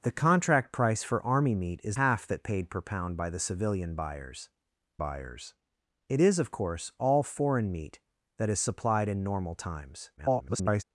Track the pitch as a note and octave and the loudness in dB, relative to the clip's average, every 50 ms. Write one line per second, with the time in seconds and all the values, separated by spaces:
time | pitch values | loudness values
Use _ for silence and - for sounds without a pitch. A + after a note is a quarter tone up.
0 | - B2 - - C#3+ D#3+ F3+ F3+ - - D#3 C3+ B2+ - - - B2 A2+ A2+ - | -2 -2 -2 2 4 4 4 4 6 6 4 4 4 0 0 2 2 2 2 0
1 | - - A#2+ A2 - A#2+ B2+ C#3 D3 C3 A2 F#2+ F2+ F2 F2 - - G#2+ G2+ C3+ | 0 -2 -2 0 2 2 2 4 4 4 2 2 0 -2 -4 -4 -4 -4 0 2
2 | C3+ C3 A#2+ G#2+ - - G2 - _ - G#2+ F#2+ F2+ - - F#2 - - G#2 F#2+ | 2 2 2 2 0 -4 -6 -4 _ -2 -2 -2 -2 -4 -6 -8 -6 -4 -4 -4
3 | F2 F2+ F2 E2+ E2+ E2+ E2+ E2 - - G2 F2+ G#2+ G#2+ G2+ F#2+ F2+ E2+ E2 D#2+ | -2 -4 -2 -4 -4 -4 -4 -4 -4 -4 -2 -2 0 0 0 -2 -2 -4 -4 -4
4 | D#2 D2+ D2 C#2+ C2+ C2 B1+ - - _ _ _ _ _ _ _ _ _ _ - | -4 -6 -6 -8 -10 -12 -14 -16 -18 _ _ _ _ _ _ _ _ _ _ -4
5 | D#2 D2 C#2 C#2 C2 B1+ A#1+ B1 - - _ _ _ _ _ _ _ _ _ _ | -4 -4 -4 -6 -8 -10 -12 -14 -16 -18 _ _ _ _ _ _ _ _ _ _
6 | _ _ C3 C#3 E3+ G3 G3 F3 C#3+ - - - G#2 F2 E2+ E2 - - _ _ | _ _ 2 6 6 6 6 4 -2 -2 -2 -2 -2 -2 -2 -4 -8 -12 _ _
7 | B2 C3 C#3 D3 C#3 - - - C#3+ C#3+ C3+ B2 A2 G2 F2+ E2 D#2 - - - | 2 2 4 2 2 0 -2 -2 0 2 2 2 0 0 -2 -4 -6 -10 -14 -20
8 | _ _ _ _ _ _ _ - A2+ G#2+ G#2 - - - G2 - - A#2 A2 G#2+ | _ _ _ _ _ _ _ -2 0 0 0 0 0 -2 -4 -2 0 2 2 2
9 | G#2+ G#2 G2+ G2 G2 G2 G2+ G2 F#2 E2+ E2 - - F2+ E2 D2+ C#2+ C2+ D2 - | 2 0 0 -2 -2 0 -2 -2 -2 -4 -6 -6 -6 -6 -6 -6 -10 -12 -16 -18
10 | - - _ - D2 C3 C3 A#2 - C2 - - F#2 G#2+ G#2 G#2 - _ | -18 -18 _ -4 0 0 0 0 0 -4 -4 -2 0 0 0 0 0 _